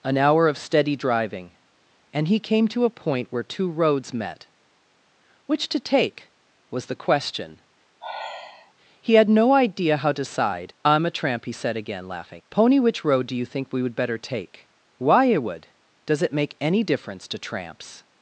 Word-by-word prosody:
An 135 +1 0
hour 150 +4 +6
of 150 -3 0
steady 150 -3 +1
driving 115 -9 -2 0.6
and 150 +2 -1
he 220 +4 +3
came 220 +2 +2
to 245 +2 +1
a - - +3
point 145 - -4
where 120 -1 -4
two 190 +7 -4
roads 155 -6 0
met. 110 -4 -8 1.0
Which 300 +2 -1
to 310 -2 -1
take, 270 +1 0 0.4
was - - -7
the - - -6
question. - - -2 1.4
He 230 - +1
had 220 -1 +8
no 220 +5 +6
idea 185 - +3
how 150 +1 +1
to 140 -1 -3
decide." 90 -8 -3
I'm 150 +2 +5
a 170 - 0
tramp," 135 -8 -3
he 120 - -7
said 115 0 -4
again, 105 -4 -8
laughing." 90 -2 -12
Pony, 240 +7 +5
which 230 -9 +1
road 130 -4 +2
do 125 - -7
you 125 0 -3
think 135 +1 -8
we 130 -1 -2
would 125 -2 -3
better 120 -2 -2
take} - - -10 0.3
why 200 - +6
it 230 - +3
would - - -8 0.4
Does 150 -1 0
it - - 0
make 145 -1 -2
any 180 +10 +2
difference 115 - -4
to - - -6
tramps - - -11
150 Hz, 180 wpm, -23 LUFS, -, 1.4 s, had